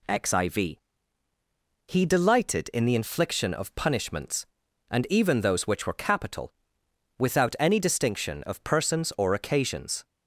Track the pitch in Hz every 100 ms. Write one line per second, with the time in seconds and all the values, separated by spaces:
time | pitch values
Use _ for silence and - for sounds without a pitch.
0 | - 101 - 92 90 107 90 73 _ _
1 | _ _ _ _ _ _ _ _ _ 185
2 | 180 180 180 247 - 85 - 120 117 117
3 | 110 - 170 - 98 - 98 - 160 127
4 | - 78 69 - - _ _ _ _ 120
5 | 127 208 190 127 101 92 - 101 - -
6 | - 208 - - 64 _ _ _ _ _
7 | _ _ 127 151 120 - 156 214 180 -
8 | 127 101 - 73 - - - 151 - 165
9 | 160 - 95 98 - 143 127 73 - -
10 | _ _